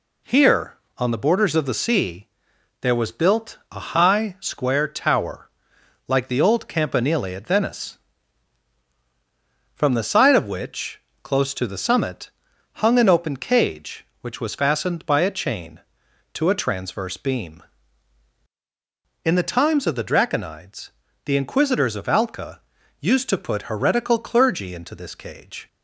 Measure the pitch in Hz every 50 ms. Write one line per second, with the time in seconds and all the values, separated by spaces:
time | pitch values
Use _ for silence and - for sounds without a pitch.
0 | _ _ _ _ _ - - 277 294 214 117 85 82 - - _ _ _ _ -
1 | 127 120 117 107 107 147 175 190 214 175 139 160 139 135 113 - - - 240 202
2 | 120 92 85 92 - _ _ _ _ _ _ _ _ _ _ _ - 127 123 120
3 | 117 110 - - 160 180 214 226 220 - - _ _ _ - 104 - - - 165
4 | 175 185 202 214 220 208 185 _ - - - - 127 127 131 143 151 147 - -
5 | - 156 139 117 90 82 - - - _ _ _ _ _ _ _ _ _ _ _
6 | _ - 131 131 120 - 123 127 156 202 233 226 - - - 165 156 139 - 127
7 | 117 143 165 147 98 95 92 95 107 - 180 208 180 - - - - - - _
8 | _ _ _ _ _ _ _ _ _ _ _ _ _ _ _ _ _ _ _ _
9 | _ _ _ _ _ _ _ _ _ _ _ _ _ _ _ _ 151 139 127 117
10 | 104 - - 208 247 285 285 208 123 101 98 90 107 131 - - - - - _
11 | _ _ _ _ _ - 139 139 139 135 - - 127 101 98 92 - - 240 240
12 | 135 92 90 _ - - _ _ _ _ _ _ _ _ _ - - 226 247 247
13 | 233 202 175 165 - 160 139 135 - - 247 240 165 98 80 78 78 - - -
14 | _ _ _ _ - 120 - - 120 104 - - 139 139 151 - - 180 175 160
15 | - - 147 143 175 196 190 - - 151 113 92 82 82 78 - _ _ _ _
16 | _ _ _ _ _ _ _ - 156 175 196 190 - 127 101 92 92 - - -
17 | 95 90 - - _ 135 131 123 92 80 80 82 - _ _ _ _ _ _ _
18 | _ _ _ _ _ _ _ _ _ _ _ _ _ _ _ _ _ _ _ _
19 | _ _ _ _ _ 165 170 180 175 - - 240 285 311 320 294 - 175 131 120
20 | 110 - 139 175 233 240 - 123 95 80 78 78 87 95 - - - - _ _
21 | _ _ _ _ _ - 139 139 139 139 - 269 294 262 269 165 135 117 98 104
22 | 92 - 139 196 233 - - - 87 76 82 - _ _ _ _ _ _ _ _
23 | 135 165 254 262 262 - - 185 - - 110 104 - - 110 101 120 151 190 240
24 | 240 - 240 226 - - - 233 269 254 190 - 98 90 90 85 85 - 101 82
25 | 92 85 - - - 90 78 69 - 98 - - - _ _ _